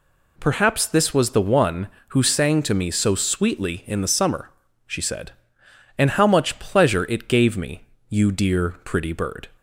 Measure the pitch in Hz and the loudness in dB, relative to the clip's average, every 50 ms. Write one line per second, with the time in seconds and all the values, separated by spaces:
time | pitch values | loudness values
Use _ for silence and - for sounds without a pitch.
0 | _ _ _ _ _ _ _ _ - 151 135 - 202 220 214 - - - - 160 | _ _ _ _ _ _ _ _ -2 -2 0 2 0 0 0 0 -6 0 0 0
1 | - - - 139 123 110 - 110 95 98 113 143 117 85 82 85 98 - _ _ | 0 2 0 0 0 2 2 0 2 2 2 2 2 0 -2 -6 -8 -10 _ _
2 | _ _ - 135 123 - - - 147 147 156 156 147 - 107 95 90 85 - - | _ _ 0 0 0 2 0 0 0 2 2 0 0 0 0 0 0 -2 -4 -2
3 | - 113 98 - - - - - 196 233 208 - 98 87 87 90 - - 104 101 | 0 0 0 0 -2 -4 -2 0 -2 -2 -2 -2 -4 -6 -6 -8 -8 -6 -4 -4
4 | 95 92 - - 196 175 110 - - - _ _ _ _ _ _ _ _ - - | -2 -2 0 0 0 -2 -2 -4 -10 -16 _ _ _ _ _ _ _ _ -10 -8
5 | - - - - - - - _ _ _ _ _ _ - - _ _ _ _ - | -6 -6 -8 -8 -12 -16 -20 _ _ _ _ _ _ -20 -20 _ _ _ _ 0
6 | 139 139 - - 202 208 196 165 - - - - - - - 202 180 131 107 87 | 0 2 4 2 4 4 4 2 2 0 -10 -10 -16 0 4 4 4 4 4 0
7 | 87 - 117 110 - - 127 120 120 117 101 95 80 62 78 - _ _ _ _ | -2 -2 -4 -6 -2 0 2 4 4 2 2 -2 -8 -8 -12 -16 _ _ _ _
8 | _ _ 110 104 104 101 98 92 101 95 92 90 87 85 87 - _ - - 90 | _ _ 0 2 2 2 2 0 0 0 2 0 0 -2 -4 -10 _ -4 -4 -4
9 | 80 82 82 - 90 64 50 - - - _ _ | -4 -4 -6 -6 -6 -8 -8 -14 -18 -20 _ _